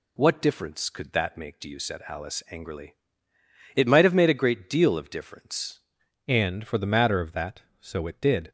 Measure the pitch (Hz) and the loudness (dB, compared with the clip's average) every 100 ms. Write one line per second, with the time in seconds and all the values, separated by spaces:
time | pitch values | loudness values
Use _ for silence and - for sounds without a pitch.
0 | _ - 147 - 151 - 80 76 - - | _ 2 2 4 0 0 -10 -8 -10 -10
1 | 76 82 80 - 76 _ 73 69 - 78 | -4 -2 -2 -8 -14 _ -14 -12 -10 -12
2 | - 73 73 - - 82 80 76 73 _ | -12 -12 -8 -10 -10 -14 -12 -12 -14 _
3 | _ _ _ _ _ _ - - 135 135 | _ _ _ _ _ _ -4 0 6 6
4 | 185 180 165 131 127 117 92 151 165 82 | 6 4 4 4 0 -2 -4 2 2 2
5 | 73 82 - - _ - - - _ _ | -4 -12 -12 -20 _ -10 -10 -14 _ _
6 | _ _ - 120 95 95 110 113 101 110 | _ _ -2 0 0 -4 -4 -4 0 2
7 | 120 95 80 82 85 - _ _ - 92 | 2 2 -2 -6 -8 -10 _ _ -8 -6
8 | 82 - 143 107 80 | -6 -2 0 0 -2